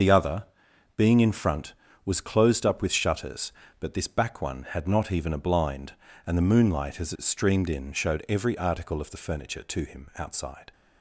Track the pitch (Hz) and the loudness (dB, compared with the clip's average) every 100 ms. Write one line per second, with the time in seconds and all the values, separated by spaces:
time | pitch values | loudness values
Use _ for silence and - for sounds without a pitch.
0 | 98 98 73 90 - _ _ _ _ - | 8 6 6 -6 -10 _ _ _ _ 2
1 | 110 120 113 104 95 76 - _ _ _ | 6 6 6 2 -2 -2 -8 _ _ _
2 | - 92 - 110 113 113 107 - 95 - | -4 -4 0 4 4 4 0 0 -2 -2
3 | 92 78 71 - - _ - _ 78 - | -2 -4 -6 -12 -14 _ -20 _ -6 -6
4 | - - 113 - 71 65 - 87 80 107 | -4 -2 -2 -4 -8 -8 -8 -6 0 0
5 | 107 90 80 76 90 87 76 69 71 - | 0 -2 -2 -4 0 2 0 -4 -12 -18
6 | - - - 87 90 117 113 78 71 - | -20 -14 -2 0 4 4 4 2 -6 -8
7 | 80 - - - 101 95 87 73 67 67 | -10 -6 -8 0 2 2 0 -4 -6 -4
8 | 87 78 - 104 120 - 90 80 - 78 | -2 -4 -2 -2 -2 -2 -2 -4 -4 -6
9 | 73 - - 78 - - - 98 73 67 | -6 -12 -8 -8 -8 -12 -8 -6 -6 -10
10 | 69 - 76 - 67 69 - _ _ _ | -18 -12 -10 -10 -12 -14 -20 _ _ _